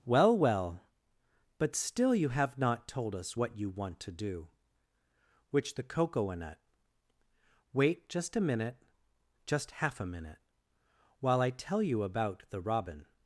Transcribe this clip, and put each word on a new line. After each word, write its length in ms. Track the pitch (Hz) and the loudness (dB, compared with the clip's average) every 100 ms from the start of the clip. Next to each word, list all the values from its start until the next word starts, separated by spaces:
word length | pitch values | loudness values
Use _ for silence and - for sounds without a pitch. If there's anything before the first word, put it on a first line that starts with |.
Well, 300 | 123 123 202 | 4 6 8
well, 460 | 226 139 101 90 87 _ _ _ _ _ _ _ _ | 6 4 4 -2 -8 _ _ _ _ _ _ _ _
but 180 | 156 | -2
still 400 | - - - 254 | -2 -4 2 2
you 140 | 233 147 | 4 2
have 280 | 131 139 135 | 2 0 2
not 300 | 131 117 - | 0 0 -4
told 260 | 135 110 | -6 -4
us 240 | 98 - | -4 -6
what 220 | 117 120 107 | -2 -2 -2
you 120 | 101 | -6
want 300 | 92 98 85 | -4 -8 -8
to 100 | - | -12
do 360 | 85 104 90 78 _ _ _ _ _ _ _ _ _ _ | -6 -6 -6 -10 _ _ _ _ _ _ _ _ _ _
which 240 | 143 - | -2 0
the 80 | - | -10
cocoanut. 720 | 123 160 165 135 101 87 80 80 _ _ _ _ _ _ _ _ _ _ _ | -6 -2 0 0 -2 -4 -8 -12 _ _ _ _ _ _ _ _ _ _ _
Wait 340 | 127 139 175 - | 2 2 2 -4
just 280 | 175 170 233 | -6 -2 0
a 40 | |
minute, 360 | 175 113 113 127 _ _ _ _ _ _ | 2 0 -2 -6 _ _ _ _ _ _
just 260 | - 147 - | -4 -4 -4
half 280 | - 151 - | -4 -4 -2
a 60 | |
minute, 340 | 92 87 80 78 _ _ _ _ _ _ _ _ | -8 -8 -12 -16 _ _ _ _ _ _ _ _
while 220 | 131 127 | 0 2
I 80 | 127 | 2
tell 320 | 127 - 202 | -2 -4 -2
you 220 | 202 113 | 0 0
about 400 | 101 104 107 92 - | 0 0 -2 -4 -10
the 120 | 98 | -6
robin. 460 | 92 113 90 76 76 _ | -2 -2 -2 -14 -18 _